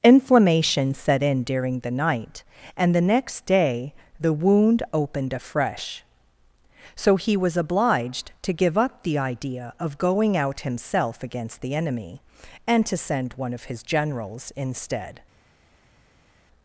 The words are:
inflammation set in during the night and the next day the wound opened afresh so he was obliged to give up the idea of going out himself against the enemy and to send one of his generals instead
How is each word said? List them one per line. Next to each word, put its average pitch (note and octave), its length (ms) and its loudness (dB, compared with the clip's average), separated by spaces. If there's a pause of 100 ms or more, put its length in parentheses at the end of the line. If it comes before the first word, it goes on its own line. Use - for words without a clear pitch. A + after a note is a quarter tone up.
inflammation F#3+ 920 6
set C#3 260 2
in C#3 220 2
during B2+ 360 -2
the A#2+ 120 -6
night C3 520 -4 (320)
and F3 200 2
the F3 60 4
next G#3+ 440 0
day C#3+ 480 0 (260)
the D#3+ 140 0
wound G#3 480 4 (120)
opened C#3 380 -4
afresh - 720 -4 (920)
so G3 200 4
he G3+ 220 0
was F3+ 180 0
obliged D#3+ 760 -2 (100)
to F#3+ 120 -4
give E3 240 2
up B3 260 -2
the D3+ 140 -2
idea B2+ 600 -6
of D3+ 180 -6
going G3 380 0
out C#3 260 -2
himself B2 600 -4
against A#2+ 400 -10
the C3+ 140 -6
enemy B2 460 -6 (440)
and A#3 200 2
to F#3 120 -4
send C3 360 -4
one B2 200 -6
of A#2+ 120 -12
his A#2 180 -10
generals B2+ 720 -4
instead B2+ 680 -8 (1400)